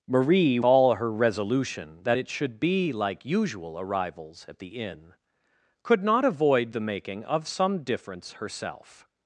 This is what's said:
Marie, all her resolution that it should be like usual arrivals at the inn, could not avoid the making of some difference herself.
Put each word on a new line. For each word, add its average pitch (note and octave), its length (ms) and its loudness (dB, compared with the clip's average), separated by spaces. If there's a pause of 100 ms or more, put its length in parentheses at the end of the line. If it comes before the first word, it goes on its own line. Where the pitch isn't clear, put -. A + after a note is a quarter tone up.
Marie, C3 560 4
all B2+ 320 6
her A2+ 160 -4
resolution G#2 920 -2
that A#2+ 140 2
it B2+ 140 -4
should A#2 300 -6
be F3 320 0
like G2+ 340 -4
usual A2 540 -4
arrivals F2 680 -6
at D2 120 -18
the G2 200 -12
inn, E2 340 -10 (680)
could G#3 220 2
not A3+ 200 2
avoid C#3 480 2
the A2+ 80 -4
making G#2 440 -6
of D#3 240 -4
some F#3+ 340 -2
difference G2 520 -6
herself. - 760 -12 (180)